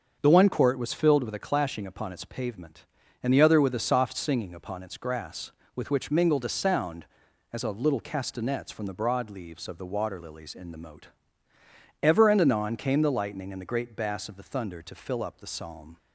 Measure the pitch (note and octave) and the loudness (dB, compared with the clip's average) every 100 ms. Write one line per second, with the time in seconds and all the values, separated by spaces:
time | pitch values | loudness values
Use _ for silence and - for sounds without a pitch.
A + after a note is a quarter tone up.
0 | _ _ D3 F3 G3 - B2+ C3+ A#2+ - | _ _ 8 8 8 6 2 2 -6 2
1 | D#3 D3 A#2 G#2 - D3 C#3 - G2 - | 4 4 2 -8 -2 -2 -2 -4 -10 -8
2 | G2+ F2 - - B2 G2+ E2 - _ _ | -8 -8 -12 -6 -8 -8 -16 -18 _ _
3 | _ _ B2+ C3 D#3 D#3 C#3 A#2+ - C3 | _ _ 2 6 8 8 4 0 2 2
4 | B2+ - - C3 F#2+ E2+ - F#2 F#2 - | 2 -2 -2 -2 -2 -10 -10 -10 -10 -8
5 | B2+ B2 E2 - - _ _ - A#2 C#3 | -6 -6 -6 -12 -16 _ _ -8 -2 -2
6 | - D#3 F3 C#3+ A#2 - F#3+ E3 F2+ E2+ | 0 2 4 2 0 -2 0 0 -2 -10
7 | - _ _ _ _ A#2 A#2 G2+ C#3+ C3+ | -16 _ _ _ _ -6 -6 0 0 0
8 | - C#3+ - - A#2+ C3 - - G2+ F#2 | -2 -6 -4 -4 -4 -4 -6 -8 -6 -2
9 | A2+ B2 A2 G2 E2+ D#2+ - E2+ F#2 G2+ | -2 -2 -4 -10 -12 -12 -10 -8 -6 -4
10 | G#2+ F#2 E2 D#2 D#2 - F2 D#2+ E2 D2+ | -4 -6 -12 -14 -14 -12 -12 -12 -12 -16
11 | - _ _ _ _ _ _ - - _ | -20 _ _ _ _ _ _ -20 -20 _
12 | D3+ E3+ A3 G#3 D#3 G#2+ G#2+ A2+ C#3 C#3 | 2 6 6 6 6 4 0 -2 0 2
13 | D3+ B2 G2+ G2 F#2+ F#2+ F2+ A#2+ A#2+ A2 | 2 0 -4 -6 -8 -10 -4 -4 -4 -6
14 | G#2+ G#2 - F#2+ - C3+ A2 F2 - F2+ | -4 -4 -8 -14 -8 -6 -4 -8 -12 -14
15 | - B2 F#2+ _ G2+ - E2+ D#2+ D#2 E2+ | -6 -4 -4 _ -12 -10 -10 -12 -16 -20
16 | _ | _